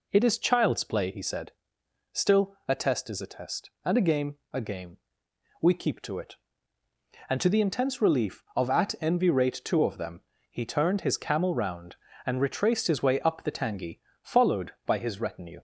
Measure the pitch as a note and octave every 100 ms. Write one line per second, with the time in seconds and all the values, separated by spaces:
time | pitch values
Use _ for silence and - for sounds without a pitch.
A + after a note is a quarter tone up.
0 | _ G3+ A#3 - - A#3+ G#3 A#2 - A2
1 | F#2 F#2 - F2 E2 _ _ _ _ _
2 | _ - - G3 G3 _ - C3+ C#3 B2+
3 | - G2+ G2 - - - - _ E3+ A3
4 | F3 D3 D3 C#3+ _ C3+ A2 F#2+ F2+ F2
5 | _ _ _ _ _ _ E3 F3 - A#2+
6 | - F#2 E2 - _ _ _ _ _ _
7 | _ - - C3 F3+ G#3+ G3+ G#3 C4 -
8 | G3+ C#3 G#2 - _ - B2+ C#3 F#3+ -
9 | D#3+ F3 F3+ C3 B2+ - - D3+ A#2+ -
10 | E2+ F2 _ _ _ - A#2 - E3 G3
11 | D3 - - D3+ F3+ C#3 G2+ F2 F2 -
12 | _ - - B2+ C3+ - G#3+ A#3+ - C#3+
13 | C3+ C3+ D#3+ - - - B2 F#2+ E2+ D#2+
14 | _ _ - B3 A3+ G#2 E2 - - G#2+
15 | A#2 G2 A2 - E2+ -